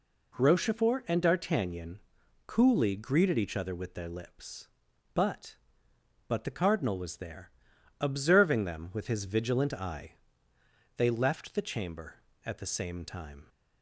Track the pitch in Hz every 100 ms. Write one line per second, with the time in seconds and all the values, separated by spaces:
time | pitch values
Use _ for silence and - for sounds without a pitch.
0 | _ _ _ - 135 175 - 214 226 254
1 | 247 170 170 180 - 156 90 85 85 92
2 | _ _ _ _ - - 254 214 107 98
3 | 107 147 190 135 101 104 92 87 90 -
4 | 85 85 - - - - - _ _ _
5 | _ - 202 - - - _ _ _ _
6 | _ _ _ 110 - - 185 208 131 95
7 | 90 - 85 92 92 _ _ _ _ _
8 | 143 139 139 185 185 120 95 80 85 107
9 | - 110 98 107 113 127 139 90 92 76
10 | 73 _ _ _ _ _ _ _ _ -
11 | 120 117 131 160 - - 202 120 90 80
12 | 80 - _ _ - - 95 - 90 87
13 | 82 92 76 71 76 _ _ _